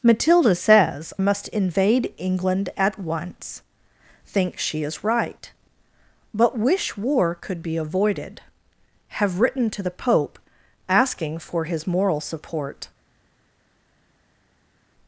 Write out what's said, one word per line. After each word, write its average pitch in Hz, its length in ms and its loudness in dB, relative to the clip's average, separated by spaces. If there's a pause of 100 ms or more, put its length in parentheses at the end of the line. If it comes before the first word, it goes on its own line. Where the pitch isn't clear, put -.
Matilda 240 520 6
says 165 640 4
must 196 300 0
invade 202 680 0
England 185 580 -2
at 202 220 0
once. 165 640 -8 (680)
Think 185 320 -2
she - 240 -4
is 151 220 -8
right. 214 480 -4 (800)
But 226 260 2
wish 269 380 0
war 202 380 0
could 170 280 -8
be 160 140 -4
avoided. 165 640 -2 (680)
Have 185 320 -2
written 233 300 2
to - 120 -8
the 180 80 -2
Pope 175 480 0 (500)
asking 185 500 0
for 165 260 -4
his 156 220 -4
moral 180 340 0
support. 147 680 -8 (2250)